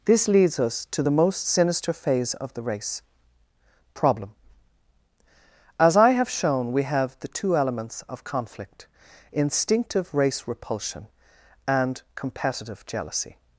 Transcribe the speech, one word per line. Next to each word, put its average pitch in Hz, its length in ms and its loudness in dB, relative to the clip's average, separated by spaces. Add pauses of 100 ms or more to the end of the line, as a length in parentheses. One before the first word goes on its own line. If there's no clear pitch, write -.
This 214 220 4
leads 196 320 4
us 120 320 -2
to 151 120 -2
the 143 80 2
most 165 360 2
sinister 175 460 0
phase 127 420 -2
of - 200 -10
the 117 80 -8
race 110 400 -6 (920)
problem. 110 400 0 (1400)
As 165 180 6
I 226 160 8
have 247 180 0
shown, 131 420 0
we 135 120 2
have 135 360 -2
the 127 80 -10
two 185 280 0
elements 120 520 -2
of 131 160 -12
conflict: - 640 -8 (440)
instinctive 185 840 0
race 139 340 0
repulsion 107 600 -8 (600)
and 131 340 0 (140)
competitive 123 680 -6
jealousy. - 540 -8 (180)